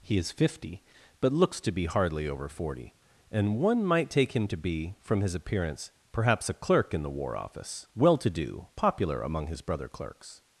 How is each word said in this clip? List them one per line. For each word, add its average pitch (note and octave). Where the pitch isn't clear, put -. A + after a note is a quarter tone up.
He G#2+
is F2
fifty, -
but C3
looks E3+
to A2
be F2
hardly D#2
over C#2+
forty, C2+
and G#2
one G#3+
might E3+
take C3+
him A2
to F#2
be, E2
from G#2
his F#2
appearance, E2
perhaps A2+
a G2
clerk -
in D#2
the D2
War C#2
Office, -
well D3+
to B2+
do, C#2+
popular E2
among D2+
his D#2
brother C#2
clerks. -